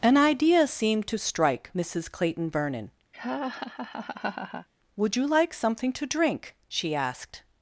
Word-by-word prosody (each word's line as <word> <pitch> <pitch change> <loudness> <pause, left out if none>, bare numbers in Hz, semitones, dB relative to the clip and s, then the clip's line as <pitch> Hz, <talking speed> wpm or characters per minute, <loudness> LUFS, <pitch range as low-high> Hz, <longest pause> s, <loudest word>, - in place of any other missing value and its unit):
An 240 +5 +8
idea 305 +3 +6
seemed 220 -5 0
to 220 - -2
strike 155 -9 +1
Missus 170 -1 -3
Clayton 165 -2 -2
Vernon. 145 -9 -3 2.0
"Would 210 +2 0
you 265 +3 +2
like 315 +2 +3
something 230 +3 0
to 290 - -5
drink?" 315 +4 0
she 160 -3 -1
asked. 130 -3 -4
220 Hz, 125 wpm, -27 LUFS, -, 2.0 s, An